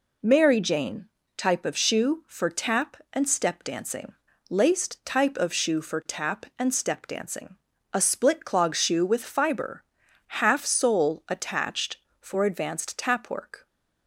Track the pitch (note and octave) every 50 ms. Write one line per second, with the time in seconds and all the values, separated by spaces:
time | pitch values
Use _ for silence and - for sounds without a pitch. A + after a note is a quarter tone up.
0 | _ _ _ _ - G#3+ C4 D#4 D#4+ D4+ B3 A3 E3+ - E3 D3+ C3+ G2 - -
1 | - _ _ _ _ _ _ - - F#3+ F3+ F3 - E3 C#3 - - - A3+ A3
2 | A3+ C4+ D#4+ D#4+ _ _ - - - E3+ E3+ - - - - - G3+ - - -
3 | - _ - C4 C#4 - - - - F3 - _ _ - C3 A2 - - - -
4 | - - - _ _ _ _ _ _ _ F3 F#3+ A3+ D#4+ F#4 F4+ - - - _
5 | _ - - C4 C#4 C#4 C#4 - F3 E3+ - - - E3+ D#3+ D#3 D#3 - - D#3+
6 | - - - - D#3 D#3 G3 - - - _ - B3+ B3+ B3+ - - - D#3 -
7 | - - - - - - - - - - F#3 _ _ _ _ _ _ _ - G3
8 | G3 - - - A#3 C4+ E4 D#4+ - - - F#3 E3+ E3 D3+ - - - F3 E3
9 | F3 F#3 A3 A#3+ - - - C#4 C#4+ D#4+ C#4 - - - - - _ _ _ _
10 | _ _ _ _ _ _ - - A#3+ - B3+ D4 - - - - - A#3+ A3 F#3
11 | D3+ D3 D#3+ - _ - F3+ - - - F#3 D3 - - - - - - - _
12 | _ _ _ _ _ - - F#3+ G3+ G#3 F3 - D#3 D3+ D#3+ D#3+ - - - -
13 | - B3+ B3 - - - - - - _ - - _ _ _ _ _ _ _ _
14 | _